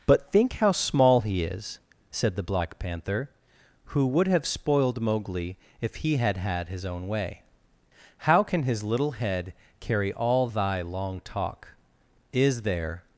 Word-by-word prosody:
"But - - +5
think 225 +6 +5
how 210 -2 +4
small 130 -8 +5
he 100 -5 -2
is," 95 +5 -6 0.3
said 105 -5 -1
the 100 - -2
Black 90 -2 -3
Panther, 100 - -4 0.6
who 140 -2 +1
would 165 +9 +3
have 175 -6 +2
spoiled 135 -4 +1
Mowgli 95 -5 -3 0.2
if 115 - -5
he 155 -2 0
had 105 -6 +1
had 90 -2 -3
his 95 0 -7
own 90 -1 -6
way. 105 -3 -4 0.7
"How 160 +4 +6
can 180 -6 -1
his 120 -5 -1
little 120 +8 0
head 95 -7 -4 0.3
carry 100 -4 -1
all 125 +3 +2
thy 100 -5 -1
long 95 +2 -6
talk?" - - -6 0.6
"Is 130 -2 +3
there 90 -4 -3
105 Hz, 155 wpm, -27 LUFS, 95-130 Hz, 0.7 s, How